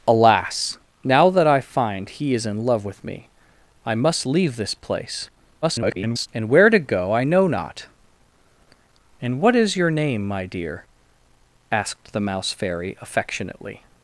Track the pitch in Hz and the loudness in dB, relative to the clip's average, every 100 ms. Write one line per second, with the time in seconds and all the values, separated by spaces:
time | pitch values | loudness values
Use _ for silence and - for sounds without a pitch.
0 | - 113 113 101 - - - - _ _ | 2 6 6 6 0 -6 -8 -10 _ _
1 | 131 131 180 185 156 139 - - 117 98 | 2 4 6 4 4 2 0 -2 -2 -4
2 | 98 - 147 120 110 104 120 117 101 - | -8 -6 -2 -2 -2 -4 0 0 -2 -12
3 | - 95 - _ _ _ _ _ 113 113 | -14 -14 -16 _ _ _ _ _ -6 0
4 | 151 170 127 160 175 117 101 - - 90 | 0 0 -2 0 0 -2 -6 -8 -6 -6
5 | - - - _ _ _ 160 117 98 90 | -6 -12 -12 _ _ _ -4 -2 -2 -2
6 | 110 117 - 117 110 147 214 220 139 92 | -4 -4 -6 -6 2 6 6 4 2 -2
7 | 92 113 135 180 190 104 78 - - _ | 2 0 2 2 2 0 -6 -12 -20 _
8 | _ _ _ _ _ _ _ _ _ _ | _ _ _ _ _ _ _ _ _ _
9 | _ _ 120 127 208 247 214 185 170 156 | _ _ -6 2 2 4 2 2 0 2
10 | 151 113 101 98 92 92 82 85 - _ | 0 -2 -2 -4 -6 -6 -6 -8 -14 _
11 | _ _ _ _ _ _ _ 110 101 - | _ _ _ _ _ _ _ -2 -2 -10
12 | - 107 101 95 - - 98 87 90 - | -8 -4 -2 -2 -6 -6 -4 -4 -6 -10
13 | - - - - 95 - 101 - _ _ | -4 -4 -4 -8 -10 -10 -14 -16 _ _